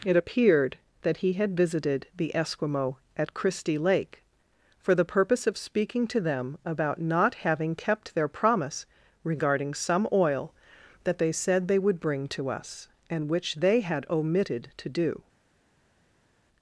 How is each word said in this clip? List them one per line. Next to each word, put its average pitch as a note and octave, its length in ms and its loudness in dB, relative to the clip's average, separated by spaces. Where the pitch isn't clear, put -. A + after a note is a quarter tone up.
It F3+ 120 4
appeared E3+ 600 4
that D#3+ 160 0
he F#3 160 0
had F#3 220 -2
visited D#3+ 600 0
the D#3+ 180 -4
Esquimaux C#3+ 640 -2
at D3+ 180 -4
Christie F3 440 -2
Lake D#3+ 460 0
for F#3+ 140 2
the F3 100 4
purpose G3 420 0
of G#3 120 0
speaking G#3+ 500 -2
to A#3 120 0
them C#3 440 -2
about D3+ 360 -2
not E3 360 2
having D#3+ 400 -2
kept - 380 -4
their D3+ 140 2
promise G3 580 0
regarding C#3+ 500 0
some F#3 380 0
oil D#3 420 2
that F3 140 0
they D#3+ 140 2
said F3+ 360 0
they G3 100 4
would F#3+ 220 2
bring C#3 280 -2
to C3+ 220 -4
us, - 380 -8
and D3+ 200 -4
which E3+ 260 -2
they F#3+ 260 4
had D#3 260 -4
omitted D#3 680 0
to - 120 -10
do. D#3 340 -2